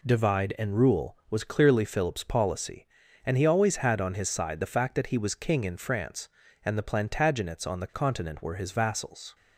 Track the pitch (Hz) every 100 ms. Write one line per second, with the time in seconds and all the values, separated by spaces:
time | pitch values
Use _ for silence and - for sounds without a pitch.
0 | 120 120 110 98 98 - 107 101 131 90
1 | 62 - _ 107 - - 147 120 107 104
2 | 90 - - 123 98 80 - - _ _
3 | _ _ - 131 156 175 202 - 131 107
4 | 95 95 92 - 82 80 92 123 127 -
5 | 127 123 104 - - 156 98 87 - 120
6 | 71 - - _ - _ - 107 - 110
7 | 107 - 156 127 87 82 - 90 87 -
8 | 139 127 82 78 80 92 95 - 113 104
9 | - - - _ _